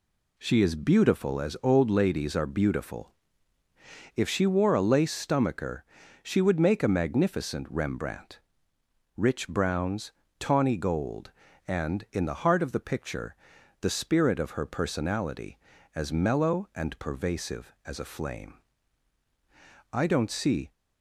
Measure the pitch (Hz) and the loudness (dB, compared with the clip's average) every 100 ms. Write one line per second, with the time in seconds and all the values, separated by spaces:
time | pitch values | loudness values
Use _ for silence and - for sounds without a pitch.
0 | _ _ _ _ - 120 95 80 73 208 | _ _ _ _ 2 4 4 2 4 6
1 | 156 92 69 69 76 - 131 131 123 101 | 6 4 -2 -4 -6 -4 4 4 6 4
2 | 98 78 73 85 73 80 101 73 - 58 | 4 2 -2 -2 -2 2 2 0 -4 -14
3 | - _ _ _ _ _ _ _ - - | -14 _ _ _ _ _ _ _ -20 -20
4 | - - 110 - 190 190 208 127 98 135 | -10 -4 -2 2 2 4 2 2 4 2
5 | 160 - - 143 98 - 65 62 _ - | 2 -4 -2 0 0 -2 -8 -10 _ -20
6 | - - - 190 185 170 170 214 110 92 | -20 -20 -4 2 2 4 4 4 2 2
7 | 82 123 185 - - 73 67 73 73 64 | 2 0 0 -2 -6 -8 -6 -4 -4 -4
8 | 71 50 - - _ _ _ _ _ _ | -8 -8 -16 -20 _ _ _ _ _ _
9 | _ - 113 - - 87 92 90 90 104 | _ 0 0 0 -4 0 0 0 -2 -4
10 | - _ _ _ - 139 135 107 95 82 | -8 _ _ _ 0 2 2 0 0 -2
11 | 65 55 - _ - _ - 90 78 101 | -4 -10 -14 _ -20 _ -6 -2 -2 -4
12 | - 101 80 71 170 180 151 - - 131 | -4 -2 -2 0 0 2 0 -4 -4 -8
13 | - 65 57 - _ - _ _ 95 - | -6 -10 -10 -14 _ -20 _ _ -4 -4
14 | - 160 147 85 73 - 73 - 82 - | 0 2 2 0 -4 -4 -6 -4 -4 -2
15 | 78 107 85 60 50 - _ - _ 82 | -2 -2 -4 -8 -14 -16 _ -20 _ -8
16 | 73 78 98 139 156 180 202 - 80 - | -2 0 2 2 0 -2 -6 -6 -6 -6
17 | 78 67 90 85 - 60 - _ - 69 | -8 -4 -4 -4 -6 -10 -12 _ -14 -12
18 | - - 73 57 50 - _ _ _ _ | -12 -8 -8 -8 -16 -20 _ _ _ _
19 | _ _ _ _ _ _ - - _ 113 | _ _ _ _ _ _ -20 -20 _ -2
20 | 156 156 110 - 151 90 64 _ _ _ | 2 2 2 0 0 0 -2 _ _ _